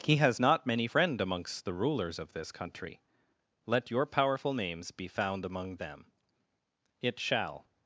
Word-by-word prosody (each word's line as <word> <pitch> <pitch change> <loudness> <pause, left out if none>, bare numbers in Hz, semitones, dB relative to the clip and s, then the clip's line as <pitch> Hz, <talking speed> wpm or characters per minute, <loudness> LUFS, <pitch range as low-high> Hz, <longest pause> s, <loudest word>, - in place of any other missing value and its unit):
He 150 0 +6
has 135 -6 +5
not 145 +6 +6
many 115 -1 +2
friend 140 - +3
amongst 90 -1 -3
the 100 - -3
rulers 95 - -1
of - - -10
this - - -8
country; - - -10 0.6
let 120 0 +1
your 130 +5 +2
powerful 135 0 +2
names 85 -7 -4
be 95 -2 -9
found 95 +1 -2
among 95 0 -7
them." 75 -5 -11 0.9
"It - - -1
shall." - - -1
115 Hz, 160 wpm, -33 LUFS, 90-135 Hz, 0.9 s, He